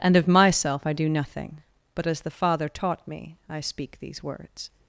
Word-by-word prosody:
And 180 0 +6
of 175 - +3
Myself 180 -7 +5
I 155 - -1
do 155 +1 -1
nothing, 155 +1 -5 0.4
but 170 - -6
as 160 -3 -2
the 160 - -7
Father 160 -2 -1
taught 180 -4 -5
Me, 160 0 -14
I 155 -1 -8
speak 140 -2 -8
these - - -13
words. - - -11
160 Hz, 195 wpm, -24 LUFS, 150-175 Hz, 0.4 s, And